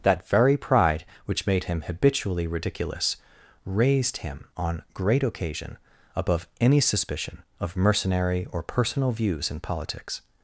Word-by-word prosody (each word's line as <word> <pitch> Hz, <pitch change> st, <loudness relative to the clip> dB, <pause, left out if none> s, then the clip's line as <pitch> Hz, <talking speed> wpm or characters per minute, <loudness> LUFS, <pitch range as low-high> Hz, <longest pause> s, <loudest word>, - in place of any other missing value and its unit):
That 95 Hz, -2 st, +3 dB
very 135 Hz, +4 st, +6 dB
pride 85 Hz, -, +3 dB, 0.2 s
which -, -, -2 dB
made 95 Hz, -2 st, +2 dB
him 85 Hz, -2 st, -3 dB
habitually 90 Hz, -3 st, +1 dB
ridiculous 85 Hz, 0 st, -2 dB, 0.5 s
raised 130 Hz, +6 st, +2 dB
him 75 Hz, -4 st, -9 dB
on 85 Hz, -2 st, -3 dB
great 110 Hz, +9 st, +2 dB
occasion 90 Hz, -, -4 dB, 0.4 s
above 85 Hz, -1 st, -1 dB
any 140 Hz, +5 st, +6 dB
suspicion 125 Hz, -7 st, 0 dB, 0.2 s
of 85 Hz, +3 st, -5 dB
mercenary 90 Hz, -2 st, +2 dB
or 85 Hz, -2 st, -4 dB
personal 125 Hz, +5 st, 0 dB
views 100 Hz, -10 st, -1 dB
in -, -, -7 dB
politics. -, -, -6 dB
95 Hz, 130 wpm, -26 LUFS, 85-125 Hz, 0.5 s, very